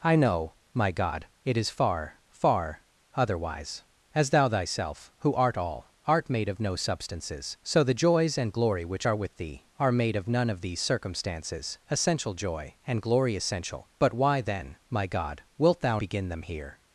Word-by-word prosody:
I 165 0 +6
know, 90 - +3 0.2
my - - +3
God, - - -2 0.2
it 130 -2 +1
is 110 - +2
far, - - 0
far - - +1 0.3
otherwise. 85 - -2 0.3
As 150 -3 +3
thou 140 -5 +7
thyself, 105 -7 -3
who 145 -2 +2
art 125 -2 +3
all, 85 -4 -5
art 155 +1 +4
made 110 -6 0
of 100 - -5
no 100 -4 -1
substances, - - -4
so 160 - +5
the 130 -2 +3
joys 160 +3 +4
and 120 -6 -1
glory 110 -6 +1
which 95 +5 -5
are 115 -3 +3
with 100 -3 -5
thee 75 -5 -10
are 135 -3 +4
made 115 -3 +2
of 100 +2 -3
none 120 0 +2
of 95 -5 -4
these 90 -2 -5
circumstances, 85 -4 -3
essential 150 - +2
joy, 80 -5 -6
and 115 -4 -1
glory 120 -1 +3
essential. 90 - -4
But - - +5
why 140 +3 +4
then, 105 -7 -5
my - - 0
God, - - -4 0.2
wilt 165 +4 +5
thou 120 -6 +2
begin 100 -2 -3
them 80 -1 -7
here? 75 -4 -10
110 Hz, 180 wpm, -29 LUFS, 90-130 Hz, 0.3 s, thou